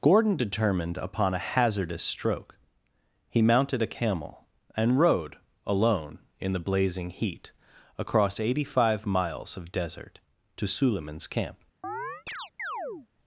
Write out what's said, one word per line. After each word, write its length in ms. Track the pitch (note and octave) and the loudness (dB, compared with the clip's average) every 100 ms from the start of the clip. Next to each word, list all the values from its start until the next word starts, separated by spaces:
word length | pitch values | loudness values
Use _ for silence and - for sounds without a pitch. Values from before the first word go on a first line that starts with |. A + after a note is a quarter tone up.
Gordon 340 | C#3+ G3+ A3 | 6 6 4
determined 600 | D#3+ A2 G2+ A2 F#2 E2+ E2 | 0 -2 2 2 2 0 -4
upon 380 | F#2 - F#2+ | -6 0 0
a 40 | F#2 | 0
hazardous 600 | - B2+ A#2+ G2+ E2+ E2 | 0 2 2 2 -2 -2
stroke. 560 | - - A2+ F2+ - - _ _ _ _ _ _ _ | -4 -2 0 -2 -6 -20 _ _ _ _ _ _ _
He 140 | A#2 | 2
mounted 400 | A2+ A#2+ C3+ B2 | 4 4 2 -2
a 40 | A2 | -2
camel, 600 | - A#2 F2+ D2+ - _ _ _ | -2 -2 -2 -6 -14 _ _ _
and 240 | - A2+ B2+ | 0 2 4
rode, 380 | E3 G2+ D2+ - _ _ | 4 4 -2 -12 _ _
alone, 520 | - G2 A2+ F#2+ D2+ E2 _ _ | 0 4 4 2 -2 -14 _ _
in 140 | F#2+ | -4
the 40 | F#2+ | -2
blazing 520 | F2+ F#2+ F#2+ F2+ F2 | 0 2 0 -2 -8
heat, 420 | - G#2+ - - _ _ - _ - | -4 -4 -6 -18 _ _ -20 _ -10
across 420 | G2 A2+ G2+ - | 0 2 2 0
eighty 240 | A2 B2+ | -2 -2
five 420 | C#3+ - A2+ G#2+ G#2 | 0 2 2 2 0
miles 520 | F#2+ F2 D2 - - | 0 0 -4 -10 -12
of 140 | E2+ | -6
desert, 480 | F#2 E2+ - - - _ _ _ - | -4 -6 -8 -16 -20 _ _ _ -6
to 100 | G2+ | -4
Suleiman's 600 | - C3 G2 D2+ D#2 - | 2 2 2 -4 -8 -4
camp. 360 | A#2 E2 - _ _ F#5+ A#4+ - B4+ E5 - G5 - - A#5 D5+ F4+ A#3+ _ | -4 -4 -8 _ _ -10 -8 -8 -10 -10 -12 -12 -12 -10 -8 -8 -10 -16 _